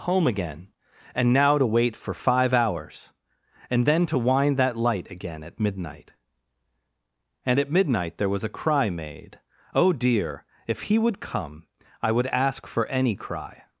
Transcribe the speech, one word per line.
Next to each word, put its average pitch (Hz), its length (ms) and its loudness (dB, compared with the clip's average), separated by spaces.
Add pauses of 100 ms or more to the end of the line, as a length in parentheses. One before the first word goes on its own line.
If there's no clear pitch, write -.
Home 180 200 2
again! 90 440 -2 (440)
And 123 180 2
now 143 280 4
to 135 60 4
wait 117 300 2
for - 200 -6
five 127 380 2
hours, 98 580 -2 (580)
and 123 160 2
then 160 220 4
to 151 100 0
wind 131 400 2
that 127 180 0
light 113 360 -2
again 82 320 -10
at 82 160 -14
midnight! 95 540 -2 (1300)
"And 127 140 2
at 139 100 -2
midnight 139 480 0
there 101 120 0
was 98 140 0
a 107 60 -4
cry 143 400 0
made" 80 500 -8 (360)
"oh 180 180 4
dear! 110 520 0 (200)
if - 180 -4
he 214 140 2
would 226 220 0
come, 78 480 -8 (340)
I 113 100 2
would 120 160 2
ask 131 380 0
for - 220 -2
any 131 280 0
cry!" - 500 -10 (160)